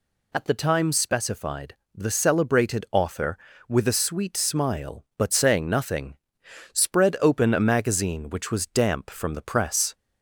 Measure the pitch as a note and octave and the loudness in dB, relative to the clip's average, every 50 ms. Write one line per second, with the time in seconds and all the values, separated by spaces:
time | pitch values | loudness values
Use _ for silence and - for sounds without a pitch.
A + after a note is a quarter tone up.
0 | _ _ _ _ _ _ - D#3 _ - C#3 - - D#3 D#3+ E3 D#3+ D#3+ D3 - | _ _ _ _ _ _ -6 -4 _ -2 -2 0 2 2 2 2 2 0 0 0
1 | - _ B2+ A#2+ - - G2+ - - D#2 C#2+ C#2+ C#2+ C#2+ - _ _ _ _ - | 0 _ -2 -2 -2 -4 -6 -6 -6 -6 -6 -6 -10 -14 -18 _ _ _ _ -6
2 | F#2+ A2 - - - E3 D3+ E3 D#3+ A#2+ C3+ B2 A#2+ A2+ - A2+ - _ - G2 | -4 -4 -2 2 2 2 2 2 0 2 4 2 2 2 -2 -6 -6 _ 2 2
3 | F2+ E2 - - D2+ D2 F2 _ - - - - - - A#2 A#2+ G#2+ B2 A#2 - | 2 2 -2 -4 -4 -4 -4 _ -16 -20 -20 -20 -10 0 0 2 2 2 0 0
4 | - - E3+ F3+ G3+ F#3 - - - - - D3+ C#3+ C3+ G2+ D2+ C#2 C#2 - - | -2 -2 -2 -4 -6 -4 -4 -4 -4 -2 0 0 0 0 -2 -4 -6 -10 -12 -16
5 | _ _ _ - G#2+ - - - - C3+ A#2 F2 D#2 D#2+ G2 C3+ C3 - F#2 D2+ | _ _ _ -4 -2 0 0 2 4 4 4 4 2 0 -2 -2 -2 -2 -6 -6
6 | C#2 C2+ C#2+ _ _ _ _ _ _ - - - - - _ - - - - F3 | -6 -8 -16 _ _ _ _ _ _ -20 -20 -20 -20 -8 _ -2 -2 0 2 4
7 | F#3+ G3 F3+ - - D#3 C#3+ - A#2+ A2+ A2+ F2 G#2+ A2 A#2 A#2+ A#2 B2 G#2 F2+ | 4 4 4 4 2 2 4 4 2 4 4 4 4 4 2 2 0 0 -2 0
8 | G2 F#2 E2 D#2 D2+ D2 E2+ F2+ - - A2+ G2+ - _ _ B2 A#2+ G#2+ E2 C#2 | -2 -2 -4 -6 -8 -8 -8 -8 -6 -4 -4 -4 -4 _ _ 0 2 2 0 -4
9 | - - - - - E2 D2+ D2+ - - - B2 F#2+ D#2+ - - - - - _ | -6 -14 -12 -6 -6 -6 -6 -6 -10 -2 0 0 0 0 -2 -2 -2 -4 -6 _
10 | _ _ _ _ | _ _ _ _